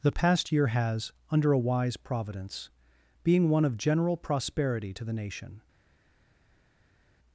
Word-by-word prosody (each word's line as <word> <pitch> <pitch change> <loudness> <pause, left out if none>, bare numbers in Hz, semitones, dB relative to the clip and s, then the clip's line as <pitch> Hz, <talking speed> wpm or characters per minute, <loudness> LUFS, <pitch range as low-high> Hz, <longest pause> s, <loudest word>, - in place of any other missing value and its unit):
The 145 - +5
past 175 +2 +2
year 145 -2 +4
has, 115 -1 -1 0.2
under 155 -1 +4
a 135 - +4
wise 125 0 0
Providence, 105 - -7 0.5
being 175 0 +4
one 155 0 +4
of 130 -5 -1
general 165 +9 +1
prosperity 135 - -2
to 110 - -10
the 115 - -6
nation. 105 0 -8
125 Hz, 130 wpm, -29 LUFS, 110-155 Hz, 0.5 s, The